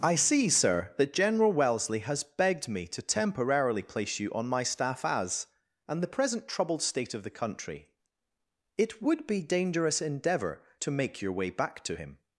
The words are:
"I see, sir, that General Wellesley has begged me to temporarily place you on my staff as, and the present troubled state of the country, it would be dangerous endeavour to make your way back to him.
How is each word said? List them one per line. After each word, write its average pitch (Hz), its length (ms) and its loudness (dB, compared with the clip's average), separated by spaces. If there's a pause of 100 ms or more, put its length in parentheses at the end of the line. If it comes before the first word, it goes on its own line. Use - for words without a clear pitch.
"I 170 120 4
see, 269 340 4
sir, 95 480 2
that 139 160 2
General 220 380 4
Wellesley 120 480 2
has 139 240 -4
begged 185 440 0
me 92 200 -4
to - 160 -8
temporarily 120 800 2
place - 360 -4
you 104 140 -2
on 113 140 -2
my 127 160 0
staff 131 420 -2
as, 113 400 -2 (420)
and 151 140 -2
the 175 60 -2
present 240 400 -2
troubled 165 340 0
state - 320 -2
of 107 100 -6
the 104 60 -8
country, 87 640 -6 (840)
it 226 220 0
would 311 280 0
be 202 160 -2
dangerous 170 580 0
endeavour 143 640 -2 (160)
to - 120 -2
make 139 300 -2
your 98 120 0
way 92 160 0
back - 340 -4
to 82 140 -4
him. 76 260 -10 (200)